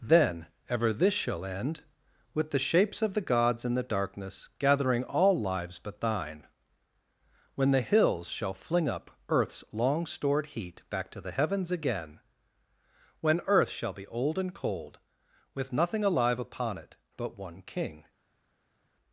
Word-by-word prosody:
Then 110 - +5 0.2
ever 115 -2 +1
this 190 - +4
shall 90 - -1
end 100 - -4 0.5
with 155 0 -1
the 140 - +2
shapes 180 - +3
of 215 -3 +1
the 210 -2 -2
gods 120 -1 +3
in 120 0 +1
the 125 - +1
darkness 100 -3 -4
gathering 140 -3 +3
all 190 +6 +4
lives 90 -3 -3
but 105 +2 -11
thine, 85 -10 -3 1.1
when 135 0 +2
the 135 -2 +4
hills 105 - +4
shall 95 +2 -3
fling 165 - 0
up - - -6 0.2
earth's - - +1
long 135 +9 +1
stored 145 +1 0
heat 95 - -9
back - - -4
to - - -10
the - - -7
heavens 180 +6 0
again, 105 - -2 1.0
when 155 +2 +3
earth 200 -1 +5
shall - - -3
be 100 0 -12
old 140 +9 -1
and 185 -1 -3
cold, - - -5 0.6
with 135 -1 -5
nothing 175 - +1
alive 125 - +3
upon 125 - -4
it - - -17 0.2
but - - -6
one 95 -1 -11
King." 75 -3 -6
125 Hz, 155 wpm, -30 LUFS, 100-160 Hz, 1.1 s, Then